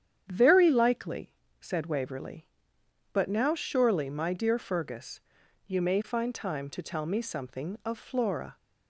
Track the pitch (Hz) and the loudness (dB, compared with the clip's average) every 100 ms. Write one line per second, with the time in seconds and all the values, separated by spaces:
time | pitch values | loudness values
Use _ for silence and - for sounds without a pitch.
0 | _ _ - 180 254 370 349 247 240 240 | _ _ -12 6 8 8 8 6 4 2
1 | 175 - - _ _ _ - 175 160 147 | -4 -6 -8 _ _ _ -4 -4 -2 -4
2 | 131 135 156 - _ _ _ _ _ _ | -4 -6 -10 -14 _ _ _ _ _ _
3 | _ 196 - 208 269 330 - 262 247 180 | _ -2 0 0 0 -2 -2 2 2 2
4 | 139 147 165 180 220 233 - 175 139 120 | -2 -4 -4 -2 0 -2 -2 -4 -4 -10
5 | - - _ _ _ _ _ 185 175 190 | -12 -20 _ _ _ _ _ -2 2 0
6 | - 233 240 - 196 147 143 - - 160 | 0 -2 -2 -4 -4 -4 -6 -8 -6 -4
7 | 156 208 226 151 127 - 160 208 226 226 | -2 -4 -4 -8 -8 -8 -8 -6 -8 -8
8 | - 254 226 147 135 - _ _ | -6 -2 0 -2 -6 -14 _ _